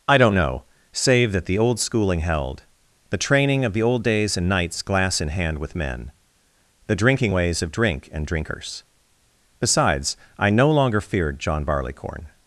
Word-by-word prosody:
I 140 - +8
don't 120 -6 +6
know, 75 -10 0 0.3
save 120 -5 +3
that 90 -4 -2
the 95 +3 -1
old 115 0 +2
schooling 100 -8 0
held, 75 -5 -4 0.5
the - - -3
training 140 -1 +3
of 115 - -2
the 110 - -1
old 120 0 +1
days 105 -4 +1
and 90 -1 -2
nights 85 -2 -1
glass 95 -2 0
in 75 - -4
hand 80 -2 -4
with 80 - -10
men, 65 -8 -7 0.8
the - - +1
drinking 120 0 +2
ways 85 -2 0
of 90 - -5
drink 110 - -1
and 75 -1 -7
drinkers. 80 0 -7 0.8
Besides, 70 0 +2 0.2
I 105 +1 +3
no 130 +8 +5
longer 135 -8 +3
feared 80 -10 -3
John 75 -1 -3
Barleycorn. 75 +3 -6
95 Hz, 175 wpm, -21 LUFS, 80-115 Hz, 0.8 s, I